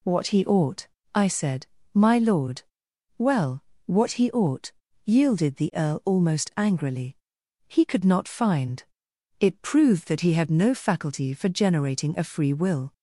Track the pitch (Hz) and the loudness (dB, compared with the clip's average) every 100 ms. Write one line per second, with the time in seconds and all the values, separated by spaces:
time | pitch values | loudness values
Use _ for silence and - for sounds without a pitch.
0 | - 175 - 202 - 202 139 - - _ | -2 -4 0 0 2 0 0 -6 -20 _
1 | _ 208 196 - 147 131 - _ _ 202 | _ -2 0 -2 -4 -6 -10 _ _ 2
2 | 214 240 226 180 127 123 _ _ _ _ | 4 4 2 0 -2 -8 _ _ _ _
3 | _ _ 240 262 143 131 _ _ - 185 | _ _ 0 0 -2 -4 _ _ -2 0
4 | 240 - 247 247 175 131 - _ _ _ | 0 0 -2 0 0 -2 -10 _ _ _
5 | - 233 285 190 151 135 147 - 156 151 | 0 2 4 2 0 -2 -4 -2 -4 -2
6 | - 190 170 156 - - 208 180 139 127 | 0 2 2 0 -4 -2 -2 0 -2 -6
7 | 127 - _ _ _ _ _ - 330 214 | -10 -14 _ _ _ _ _ 0 0 2
8 | 185 180 - - 220 156 127 123 _ _ | 2 2 0 -2 0 0 -2 -8 _ _
9 | _ _ _ _ - - - 294 294 175 | _ _ _ _ 0 0 -2 2 4 2
10 | - 156 175 165 160 160 214 262 - 175 | -2 -2 0 0 2 2 2 0 -2 -2
11 | 151 139 135 135 196 180 202 165 139 135 | -4 -6 -6 -4 -4 0 0 2 -2 -2
12 | 147 - 160 - 139 143 185 151 135 _ | -4 -4 -6 -2 -2 0 -2 -4 -6 _